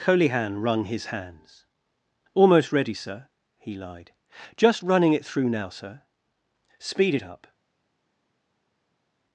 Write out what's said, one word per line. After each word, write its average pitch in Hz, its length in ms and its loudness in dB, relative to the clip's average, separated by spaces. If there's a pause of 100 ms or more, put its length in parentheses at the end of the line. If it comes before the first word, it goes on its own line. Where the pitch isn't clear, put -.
Colihan 123 600 0
wrung 113 220 -2
his 104 220 -8
hands. 90 580 -14 (680)
"Almost 180 380 6
ready, 135 220 -2
sir," 104 340 -14 (320)
he 107 160 -12
lied. 90 360 -16 (460)
"Just 226 260 2
running 180 320 4
it 151 140 0
through 131 240 -2
now, 104 200 -4
sir." 104 320 -16 (760)
"Speed 190 380 -2
it 113 100 -2
up. 90 240 -18 (1900)